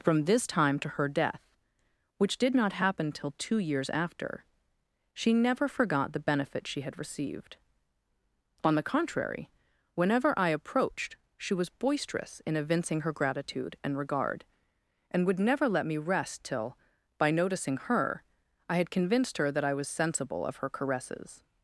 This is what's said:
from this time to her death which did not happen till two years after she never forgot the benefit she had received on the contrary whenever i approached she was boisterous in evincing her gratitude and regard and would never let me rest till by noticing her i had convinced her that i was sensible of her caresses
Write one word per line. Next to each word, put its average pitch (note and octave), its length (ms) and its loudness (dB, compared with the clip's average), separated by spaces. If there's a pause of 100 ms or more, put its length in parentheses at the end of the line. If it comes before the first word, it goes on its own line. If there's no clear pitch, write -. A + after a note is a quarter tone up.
from D#3 240 4
this A3 220 2
time C#3+ 340 2
to - 100 -6
her C#3+ 200 0
death C#3+ 320 0 (720)
which - 220 0
did B3+ 160 2
not G#3+ 180 4
happen F3+ 400 0
till C#3+ 220 -6
two - 240 -2
years C#3+ 320 0
after - 560 -4 (680)
she A3+ 200 2
never B3 340 4
forgot D#3 460 2
the D3+ 120 -4
benefit C#3 400 0
she - 140 -6
had C3+ 180 -8
received - 600 -8 (1040)
on D#3 120 6
the D3+ 120 0
contrary - 600 -2 (460)
whenever A#3+ 440 4
i E3 160 4
approached - 640 -2 (180)
she - 180 -4
was F3+ 140 0
boisterous - 760 -4
in D#3 100 0
evincing D#3 460 0
her D#3+ 100 -2
gratitude C#3 720 -4
and C#3+ 140 -2
regard C#3 480 -2 (680)
and F3+ 140 2
would F#3 120 2
never B3+ 300 2
let E3+ 180 2
me D#3 120 -2
rest D#3 460 -2
till B2 340 -6 (400)
by D3+ 120 4
noticing E3+ 460 0
her - 480 -2 (460)
i F3 80 2
had F3+ 120 2
convinced G3+ 460 0
her C#3+ 160 0
that C#3+ 140 0
i C#3+ 80 2
was C#3 160 -4
sensible C#3 560 -2
of - 120 -6
her C3+ 120 -6
caresses - 720 -6 (200)